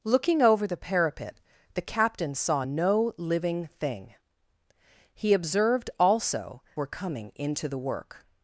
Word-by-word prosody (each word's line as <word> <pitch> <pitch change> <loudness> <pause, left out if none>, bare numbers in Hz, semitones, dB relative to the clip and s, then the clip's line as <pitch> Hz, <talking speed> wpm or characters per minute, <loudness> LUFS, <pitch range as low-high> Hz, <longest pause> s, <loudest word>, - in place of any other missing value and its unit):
Looking 265 +8 +3
over 220 -3 +6
the 180 -3 -4
parapet, 175 -4 -1 0.4
the - - -1
captain 220 -9 0
saw 140 0 0
no 190 - +1
living 170 0 -2
thing. 130 -10 -7 1.0
He 210 -1 +2
observed 210 +7 +2
also 180 - +2
were 145 -1 -3
coming 140 - -8
into 145 +1 -3
the 135 -2 -5
work. 130 +1 -7
175 Hz, 130 wpm, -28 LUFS, 145-215 Hz, 1.0 s, over